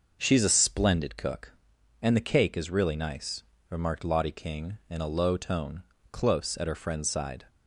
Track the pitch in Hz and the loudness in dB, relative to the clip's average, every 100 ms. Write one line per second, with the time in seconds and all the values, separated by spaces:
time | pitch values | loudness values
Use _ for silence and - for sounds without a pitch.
0 | _ _ - 135 101 - - - 101 87 | _ _ 4 6 6 4 2 4 4 4
1 | - - 71 65 - _ _ _ _ _ | 0 -4 -6 -6 -16 _ _ _ _ _
2 | 113 117 - 151 98 - 80 95 90 76 | 2 2 4 2 2 0 -2 0 2 0
3 | 78 69 - - _ _ _ 82 85 80 | -4 -6 -10 -12 _ _ _ -4 -2 -2
4 | 85 80 78 - 82 78 82 107 _ 82 | 0 0 0 -4 -8 -8 -8 -10 _ -6
5 | 78 80 90 90 - 90 71 80 - _ | -2 0 2 0 -2 -4 -4 -10 -16 _
6 | _ - 120 78 - - 82 76 - 78 | _ -2 0 2 -2 -6 -4 -4 -4 -4
7 | 76 80 71 64 - _ | -4 -4 -6 -10 -16 _